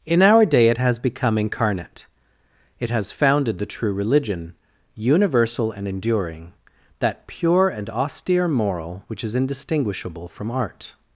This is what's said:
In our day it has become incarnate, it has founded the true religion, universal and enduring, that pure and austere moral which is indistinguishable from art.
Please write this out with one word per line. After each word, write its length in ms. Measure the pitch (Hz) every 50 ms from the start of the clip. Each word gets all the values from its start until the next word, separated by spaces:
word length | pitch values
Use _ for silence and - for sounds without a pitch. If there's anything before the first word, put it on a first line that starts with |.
| _
In 180 | - 170 175 190
our 220 | 202 220 226 220
day 240 | 165 147 123 117 113
it 100 | 120 120
has 180 | 127 127 120
become 400 | 113 - 127 - - - 120 110
incarnate, 680 | 107 104 107 - - 117 107 101 90 87 - _ - - _ _ _ _ _ _ _ _ _ _ _ _ _ _ _
it 100 | 123 113
has 220 | 120 113 101 -
founded 480 | - - 147 139 139 147 139 120 98 85
the 80 | 104
true 260 | - - - 120 104 98
religion, 600 | 98 101 110 135 143 131 117 95 85 82 82 - _ _ _ _ _ _ _ _
universal 760 | 107 107 120 143 185 208 180 135 120 117 113 - - 117 110
and 160 | - 101 98
enduring, 680 | 98 95 95 92 113 113 104 92 82 80 80 82 85 _ _ _ _ _ _ _ _ _ _
that 280 | 127 113 - - _
pure 420 | - - - - 165 175 185 190 190
and 180 | 131 110 101 -
austere 580 | - 113 135 151 - - _ - 180 180 180
moral 560 | 170 151 120 107 101 92 85 80 82 90 95 -
which 160 | _ 113 - -
is 120 | 107 107
indistinguishable 920 | 127 131 131 139 - - - 160 151 127 107 95 - - 92 80 82 85
from 220 | 87 - - 104 113
art. 440 | 120 131 117 - - _ - - - _ _ _ _